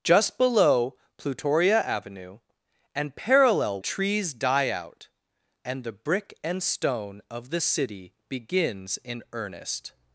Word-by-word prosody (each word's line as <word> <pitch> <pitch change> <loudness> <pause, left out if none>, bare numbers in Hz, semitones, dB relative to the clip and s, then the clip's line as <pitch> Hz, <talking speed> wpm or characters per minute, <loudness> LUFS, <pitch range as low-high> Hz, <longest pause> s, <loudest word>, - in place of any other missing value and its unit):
Just 200 +5 +5
below 205 - +4 0.2
Plutoria 155 - +2
Avenue, 95 +1 -6 0.6
and 145 -1 -3
parallel 240 - +4
trees 195 - -1
die 130 +2 +2
out 85 -1 -7 0.6
and 130 0 -5
the 115 - -6
brick 165 - -3
and 180 +3 -3
stone 105 - -1
of 120 +2 -10
the 170 +1 -1
City 105 - -1 0.2
begins 115 - -2
in 120 -1 -8
earnest. 105 -5 -6
130 Hz, 120 wpm, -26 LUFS, 110-180 Hz, 0.6 s, Just